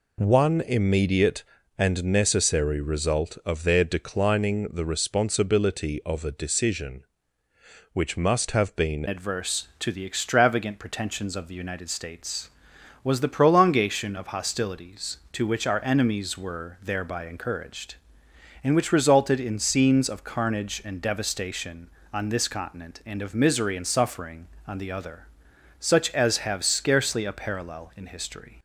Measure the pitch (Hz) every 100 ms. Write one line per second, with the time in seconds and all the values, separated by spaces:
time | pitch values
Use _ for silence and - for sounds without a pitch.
0 | _ - 101 127 151 165 - 120 98 98
1 | 95 95 98 - - _ _ - 95 90
2 | 90 101 101 98 - 80 73 73 73 76
3 | 80 76 80 - - 80 85 87 85 87
4 | - - 101 104 104 104 101 82 80 78
5 | - 101 107 - 95 104 101 - 78 73
6 | - 78 78 71 78 - 117 95 69 65
7 | _ _ _ _ _ _ - - _ -
8 | 92 - 87 120 - 113 101 - 80 76
9 | 76 92 95 92 90 - - _ - 92
10 | 95 - - 123 120 117 107 101 - -
11 | 107 - 101 92 82 90 90 90 87 -
12 | 85 85 - - - _ - - - -
13 | 131 131 139 - 147 175 185 131 104 -
14 | 107 98 95 98 - - 107 87 87 95
15 | - - - - 110 113 127 104 131 135
16 | 120 104 92 - 92 85 85 90 95 95
17 | 87 87 82 87 - 92 80 - - -
18 | _ _ _ - - - 131 160 165 165
19 | 139 139 135 131 123 107 - 135 135 135
20 | 131 104 - - 113 107 104 - 107 92
21 | 107 104 107 - 92 - 92 85 85 _
22 | - 104 104 117 - 107 90 87 82 -
23 | 110 101 98 107 147 123 107 92 87 127
24 | 120 - 82 82 85 - - 98 95 95
25 | 87 85 - - _ _ - _ - 165
26 | - - 120 - 110 98 - - - 139
27 | - 117 104 - - 95 87 80 85 -
28 | 92 87 - - - -